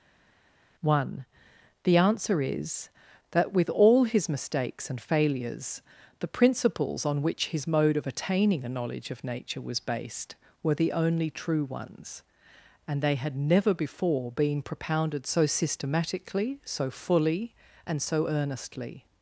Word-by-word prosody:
One, 145 -4 +1 0.6
The 175 -1 +6
answer 200 -1 +3
is 80 - -4 0.4
that 170 +2 +2
with 180 -3 +3
all 230 +5 +8
his 220 -8 +1
mistakes 140 -1 -3
and 125 -3 -7
failures, 145 -6 -1 0.4
the - - -4
principles 245 -6 +2
on 145 -1 0
which 165 - 0
his 155 -5 -4
mode 155 -1 +4
of 150 - -2
attaining 185 - +1
a - - -6
knowledge 120 - -6
of - - -9
nature - - -6
was 60 0 -3
based - - -6 0.3
were 155 -2 +2
the 165 +2 +1
only 165 -1 +1
true 160 -3 -1
ones; 135 -2 -10 0.6
and 145 -1 -3
they 145 -1 +3
had 135 +1 -5
never 180 +9 +4
before 150 -5 -2
been 145 +3 0
propounded 155 -1 -3
so 160 -3 +3
systematically, 180 - -1
so 135 -3 -3
fully, 170 - 0 0.3
and 160 -4 -3
so 155 +3 0
earnestly. 145 -4 -5
155 Hz, 135 wpm, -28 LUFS, 140-175 Hz, 0.6 s, all